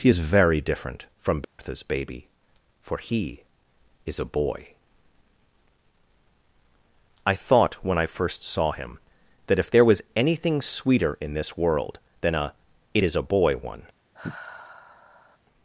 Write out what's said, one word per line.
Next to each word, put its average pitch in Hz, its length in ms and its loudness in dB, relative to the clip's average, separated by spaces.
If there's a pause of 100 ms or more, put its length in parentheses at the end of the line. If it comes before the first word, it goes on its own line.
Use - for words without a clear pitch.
He 131 80 6
is 101 120 6
very 82 420 4
different - 460 -8 (120)
from 78 220 -2
Bertha's - 420 -12
baby, 65 460 -8 (560)
for - 140 -6
he 98 440 -6 (640)
is 78 120 -6
a 67 140 -6
boy. 73 380 -4 (2500)
I 98 100 0
thought 113 460 2
when 92 160 -2
I 82 80 0
first - 360 -6
saw 80 300 -2
him 62 280 -12 (480)
that 92 120 2
if - 100 -2
there 117 140 6
was 110 180 6 (140)
anything 151 460 0
sweeter 110 580 0
in 73 140 -8
this 78 240 -6
world 80 400 0 (220)
than 82 160 0
a 73 180 -4 (400)
it 104 100 4
is 82 120 0
a 69 140 -2
boy 87 240 4
one 60 300 -10 (1800)